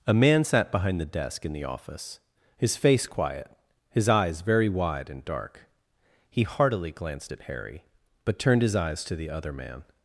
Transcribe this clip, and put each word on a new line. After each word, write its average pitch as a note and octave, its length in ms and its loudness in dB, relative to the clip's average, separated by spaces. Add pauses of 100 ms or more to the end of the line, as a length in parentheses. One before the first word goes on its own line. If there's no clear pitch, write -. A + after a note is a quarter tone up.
A A2 80 4
man D3 280 6
sat B2 300 2
behind F#2+ 280 0
the D#2+ 60 -2
desk D2+ 380 -6
in D#2+ 80 -6
the D2 140 -6
office, - 560 -12 (360)
his - 200 0
face C#3 280 4
quiet, C#2 480 -6 (380)
his G#2+ 180 0
eyes F#2 340 2
very A2 280 2
wide E2 400 -2
and C2+ 160 -14
dark. - 420 -10 (640)
He - 140 0
heartily G#2 480 0
glanced D2+ 420 -8
at D2 120 -12
Harry, A#1+ 420 -12 (400)
but G#2 120 0
turned B2 240 4
his A2 140 2
eyes D#2+ 300 -2
to F#2 100 -6
the D#2+ 140 -8
other D#2 240 -6
man. B1+ 320 -12 (180)